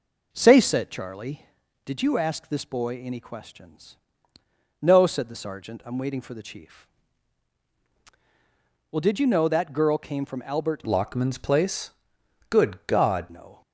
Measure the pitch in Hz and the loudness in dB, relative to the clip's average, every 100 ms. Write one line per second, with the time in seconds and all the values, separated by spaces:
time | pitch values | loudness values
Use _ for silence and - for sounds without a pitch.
0 | _ _ _ - 226 269 - 131 - - | _ _ _ 4 8 8 6 -2 -4 -10
1 | 92 95 120 151 _ _ _ _ - 135 | -12 -10 -12 -12 _ _ _ _ -12 -4
2 | 277 247 160 156 _ 143 - 127 120 123 | -2 0 -2 -4 _ -6 -4 -6 -4 -6
3 | 127 123 - 113 - - 90 80 - _ | -8 -10 -10 -14 -14 -20 -20 -20 -20 _
4 | _ _ _ - _ _ _ _ 160 185 | _ _ _ -20 _ _ _ _ 6 6
5 | 180 - 117 117 104 95 104 113 120 123 | 6 0 -6 -10 -12 -12 -14 -14 -8 -6
6 | 135 135 - 117 104 101 78 - _ _ | -6 -8 -10 -14 -14 -18 -20 -20 _ _
7 | _ _ _ _ _ _ _ _ _ _ | _ _ _ _ _ _ _ _ _ _
8 | - _ _ _ _ _ _ _ _ 156 | -20 _ _ _ _ _ _ _ _ 0
9 | 165 202 277 185 160 156 170 139 156 151 | 0 2 2 2 2 0 -2 0 0 0
10 | - 143 139 127 - 147 156 156 110 95 | -4 -6 -6 -8 -6 -4 -4 -6 -2 -2
11 | 104 123 127 131 - 147 190 - - _ | 0 -2 -2 -4 0 0 0 -6 -12 _
12 | _ _ _ _ _ 220 127 95 - 202 | _ _ _ _ _ 2 2 -2 -2 2
13 | 131 92 85 82 90 104 _ | 2 0 -6 -18 -20 -20 _